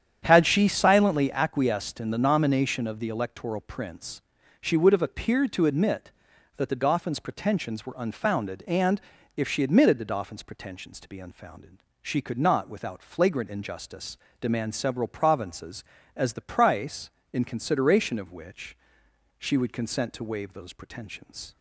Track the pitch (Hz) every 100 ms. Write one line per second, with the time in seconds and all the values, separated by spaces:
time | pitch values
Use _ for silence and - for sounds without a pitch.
0 | _ _ - 170 165 202 202 - 190 202
1 | 202 151 139 127 156 - 127 104 - -
2 | 110 113 135 151 147 135 135 - 113 107
3 | 113 110 120 - 120 107 - - 98 85
4 | - - _ _ _ _ - 160 180 196
5 | 170 - - 254 269 - 156 139 208 110
6 | - _ _ _ _ - 139 127 139 170
7 | - 147 - - 202 202 - 110 - -
8 | 117 - 214 160 101 95 - 175 185 196
9 | - - _ - 139 - 135 196 285 135
10 | 110 101 98 104 - 104 98 92 90 -
11 | - 95 90 - 90 82 87 90 _ _
12 | - 151 - 120 170 131 95 104 110 92
13 | - - 185 143 104 101 98 85 - -
14 | - - _ _ 120 113 110 - 135 123
15 | 117 - 156 147 95 - 82 98 - _
16 | _ - 127 - - - 233 110 131 -
17 | - _ _ - 123 113 - 143 135 202
18 | - 113 90 90 80 - - - _ _
19 | _ _ _ _ - 143 123 - 113 -
20 | 117 - 110 107 101 - 87 - - -
21 | 104 - - - - _